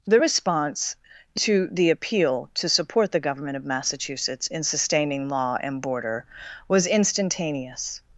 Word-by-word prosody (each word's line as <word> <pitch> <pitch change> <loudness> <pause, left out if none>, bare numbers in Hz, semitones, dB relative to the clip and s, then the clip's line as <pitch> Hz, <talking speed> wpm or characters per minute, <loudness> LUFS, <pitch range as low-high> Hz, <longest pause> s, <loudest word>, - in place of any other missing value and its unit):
The 225 +3 +6
response 170 - +1 0.4
to 195 -4 +3
the 175 -2 +3
appeal 160 - 0
to 175 - -1
support 180 +6 +3
the 170 - +1
Government 140 -1 -4
of 135 - -10
Massachusetts 130 -1 -2
in 160 - -6
sustaining 150 -2 +1
law 130 -2 -1
and 135 -1 -5
border 120 -3 -4 0.4
was 190 -2 +4
instantaneous. 155 - 0
150 Hz, 130 wpm, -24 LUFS, 130-180 Hz, 0.4 s, The